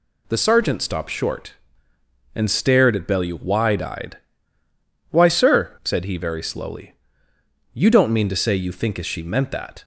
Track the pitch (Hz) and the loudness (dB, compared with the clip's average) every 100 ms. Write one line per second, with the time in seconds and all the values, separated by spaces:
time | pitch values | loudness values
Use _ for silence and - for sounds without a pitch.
0 | _ _ _ 113 - 233 220 113 - 82 | _ _ _ -2 2 2 2 -2 -4 -6
1 | - - 110 65 - - _ _ _ _ | -6 -4 -4 -4 -12 -20 _ _ _ _
2 | _ _ _ - 107 - - 131 131 104 | _ _ _ -4 -2 0 2 4 4 2
3 | 85 95 87 85 87 104 113 101 78 - | -2 -2 -2 -6 -2 0 0 -2 -4 -10
4 | - - _ _ _ _ _ _ _ _ | -12 -16 _ _ _ _ _ _ _ _
5 | _ 156 175 - 262 254 87 - - 95 | _ 4 4 6 4 4 0 -10 -4 -4
6 | 92 90 85 82 - - 82 85 82 _ | -2 -4 -4 -4 -6 -8 -8 -10 -14 _
7 | _ _ _ _ _ _ _ 113 - 220 | _ _ _ _ _ _ _ 2 4 6
8 | 110 113 104 95 - 98 90 - 113 95 | 4 2 0 0 0 0 -2 -4 -4 -4
9 | 87 - 82 110 139 - - - | -8 -8 -4 -2 -2 -6 -10 -16